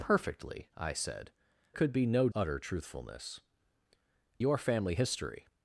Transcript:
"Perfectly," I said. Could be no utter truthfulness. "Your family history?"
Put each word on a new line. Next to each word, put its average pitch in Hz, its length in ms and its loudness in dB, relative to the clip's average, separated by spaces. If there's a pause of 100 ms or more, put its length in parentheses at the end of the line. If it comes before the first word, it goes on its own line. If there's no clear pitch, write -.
"Perfectly," - 720 0
I 78 180 -2
said. - 380 -6 (400)
Could 143 220 2
be 127 140 4
no 123 260 6
utter 80 240 0
truthfulness. - 840 -8 (1000)
"Your 139 160 4
family 104 360 2
history?" - 560 -2 (180)